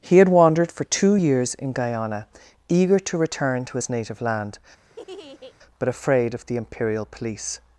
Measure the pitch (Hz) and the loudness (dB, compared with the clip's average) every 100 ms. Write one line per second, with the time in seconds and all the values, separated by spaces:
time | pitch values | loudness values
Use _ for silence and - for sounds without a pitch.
0 | - 180 190 180 165 160 170 - - - | 6 6 8 8 6 4 -2 -4 -6 0
1 | 196 202 160 131 123 - 135 127 120 117 | 2 4 2 2 0 -6 -6 -4 -4 -4
2 | 110 104 107 - - _ - 175 185 196 | -6 -8 -10 -20 -20 _ 0 2 4 2
3 | 190 175 160 - 139 127 127 127 117 120 | 0 -2 -2 -2 -2 -2 -4 -8 -4 -6
4 | 110 110 117 110 104 - _ _ _ - | -6 -6 -4 -4 -6 -12 _ _ _ -20
5 | 415 381 294 269 254 _ _ _ 123 - | -18 -18 -18 -20 -20 _ _ _ -8 -4
6 | - 131 117 120 - 120 110 - 113 107 | 0 0 0 -6 -8 -8 -8 -6 -4 -4
7 | 104 - 117 101 - - _ | -8 -10 -10 -10 -12 -14 _